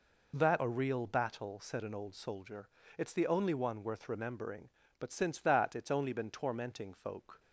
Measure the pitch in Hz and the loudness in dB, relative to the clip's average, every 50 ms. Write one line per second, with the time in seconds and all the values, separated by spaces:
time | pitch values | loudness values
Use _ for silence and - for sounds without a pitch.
0 | _ _ _ _ _ _ - 139 156 156 170 - 139 120 117 120 135 135 131 123 | _ _ _ _ _ _ 2 4 6 6 6 6 2 2 2 2 2 2 2 0
1 | 120 104 - 123 117 110 - - 110 101 98 101 - - - 120 104 107 107 101 | 0 2 2 2 2 2 -2 -4 -6 -6 -6 -8 -8 -6 -4 -4 -4 -4 -4 -4
2 | 104 101 - - - - 104 98 95 - 107 104 101 _ _ _ - - - - | -6 -8 -10 -8 -6 -6 -6 -6 -8 -10 -10 -12 -12 _ _ _ -20 -16 -6 -6
3 | 165 - - 190 165 - 170 185 202 185 156 131 123 120 110 107 101 110 110 - | -4 -2 0 0 2 4 4 2 4 2 2 2 0 0 0 -2 -4 -4 -4 -4
4 | - - 117 104 113 120 123 110 107 110 104 - - 135 _ _ _ _ _ _ | -4 -6 -4 -2 -2 -4 -4 -4 -6 -6 -6 -8 -12 -18 _ _ _ _ _ _
5 | 151 - - - 190 170 147 - - 165 143 127 107 - - 120 - - 143 143 | -10 -8 -2 -2 -2 -2 -2 0 4 6 6 6 6 4 0 -8 -2 0 2 2
6 | 143 131 120 117 110 107 - - - 135 117 117 120 123 113 - 107 95 90 - | 2 0 0 -2 -4 -4 -6 -2 -2 -2 -2 -2 -4 -6 -6 -8 -10 -10 -10 -8
7 | - 101 98 98 _ - - - _ _ | -8 -8 -8 -8 _ -16 -20 -20 _ _